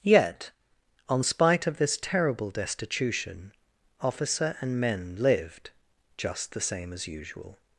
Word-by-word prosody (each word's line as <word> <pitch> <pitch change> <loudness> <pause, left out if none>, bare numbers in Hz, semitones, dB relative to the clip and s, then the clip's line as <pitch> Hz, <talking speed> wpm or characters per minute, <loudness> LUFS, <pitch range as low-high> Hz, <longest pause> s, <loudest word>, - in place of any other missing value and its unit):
Yet, 205 - +6 0.6
on 130 0 +2
spite 165 +5 +4
of 155 - -1
this 145 -1 +2
terrible 135 - 0
destitution, 95 +1 -3 0.5
officer 150 +4 0
and 125 -1 -2
men 95 -7 -2
lived 115 -10 +1 0.5
just - - -5
the - - -8
same 90 -1 -3
as 90 +2 -7
usual. 75 -3 -12
125 Hz, 125 wpm, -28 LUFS, -, 0.6 s, Yet